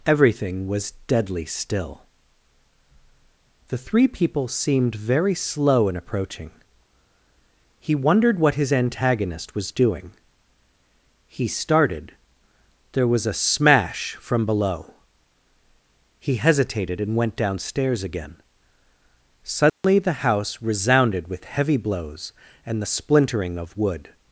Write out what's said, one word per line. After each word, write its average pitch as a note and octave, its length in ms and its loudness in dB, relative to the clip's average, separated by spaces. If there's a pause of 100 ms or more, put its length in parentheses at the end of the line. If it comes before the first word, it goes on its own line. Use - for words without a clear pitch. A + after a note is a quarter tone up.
Everything G#2+ 640 2
was G2+ 260 -4 (120)
deadly F#2+ 400 -2
still. D#2+ 600 -8 (1600)
The B2+ 100 -6
three A#3 300 2
people D3+ 400 -2
seemed B2+ 480 0
very C3+ 400 0
slow C3+ 540 2
in F2+ 60 -4
approaching. F#2 540 -8 (1300)
He - 140 -2
wondered F3+ 460 2
what D3+ 160 2
his C#3+ 180 0
antagonist A#2+ 800 -2
was G2+ 180 -6
doing. F#2+ 420 0 (1160)
He A#2+ 200 -4
started. A2 680 0 (800)
There B2+ 140 2
was A#2 180 2
a A2 80 -2
smash - 880 2
from A2+ 240 0
below. G2+ 400 -2 (1300)
He C3+ 180 -2
hesitated A2+ 680 0
and G#2 120 -2
went A2+ 220 -2
downstairs A2+ 680 -2
again. E2+ 360 -8 (1080)
Suddenly F#3+ 560 2
the F#3 240 -2
house G#2 380 0
resounded G#2+ 680 0
with F2+ 160 -8
heavy C#3+ 340 -2
blows F2 540 -6 (340)
and A2 160 -4
the G#2 60 -4
splintering A2+ 720 0
of E2+ 180 -10
wood. F#2 340 -4 (220)